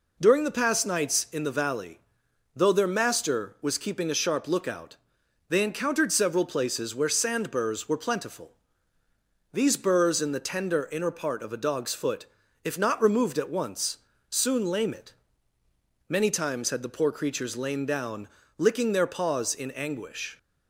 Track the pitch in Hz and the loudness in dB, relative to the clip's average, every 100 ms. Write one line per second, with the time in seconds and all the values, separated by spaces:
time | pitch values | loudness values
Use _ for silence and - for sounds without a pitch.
0 | _ _ 180 285 302 247 240 220 208 175 | _ _ 6 6 4 2 2 2 0 0
1 | 147 - - 156 147 131 147 123 90 80 | 0 0 -2 -4 -2 0 0 -2 -6 -14
2 | _ _ _ _ _ 127 196 196 190 196 | _ _ _ _ _ 4 4 6 2 2
3 | 240 240 - 120 101 - 143 - 208 185 | 2 2 0 -2 -2 -4 -4 -2 -4 -4
4 | 165 147 180 147 143 175 131 92 82 - | -2 0 0 0 0 -2 -2 -8 -14 -20
5 | _ _ _ _ _ 175 208 202 262 240 | _ _ _ _ _ 0 0 -2 -2 2
6 | 196 - 196 170 175 147 123 120 113 117 | 2 2 2 2 0 0 -2 -2 -6 -2
7 | 147 - 233 233 185 131 113 110 - 151 | 0 0 0 -2 -2 -2 -2 -4 -4 -2
8 | - 226 110 - 80 _ _ _ _ _ | 0 -4 -4 -14 -20 _ _ _ _ _
9 | _ _ _ _ _ 185 277 214 196 180 | _ _ _ _ _ 2 2 4 4 4
10 | 170 156 147 135 - 185 190 165 131 156 | 4 2 -2 -4 -4 -4 0 -2 -2 -4
11 | 175 170 156 117 110 113 147 135 117 - | -4 -2 -4 -4 -6 -4 -2 -2 -4 -2
12 | 143 107 - _ _ _ 165 165 208 - | -2 -2 -8 _ _ _ -8 0 0 4
13 | 220 220 220 147 - 175 123 92 - - | 4 4 2 0 -2 -4 -4 -4 -6 -6
14 | _ _ _ - 240 262 185 190 220 117 | _ _ _ -2 0 2 0 0 -2 -4
15 | - _ _ _ _ _ _ _ _ _ | -14 _ _ _ _ _ _ _ _ _
16 | _ 175 214 - 151 127 120 123 123 - | _ 0 2 0 -2 -2 -4 -4 -6 0
17 | 151 143 147 - 123 113 135 139 139 143 | 0 2 -4 -2 -6 -4 -4 -2 -2 -2
18 | 120 107 101 _ _ - 185 233 233 190 | -4 -8 -12 _ _ 0 2 2 0 2
19 | 175 - 175 139 113 - 131 127 147 135 | 0 0 0 0 -2 -4 -8 -6 -6 -6
20 | 90 - - - _ _ | -8 -10 -10 -12 _ _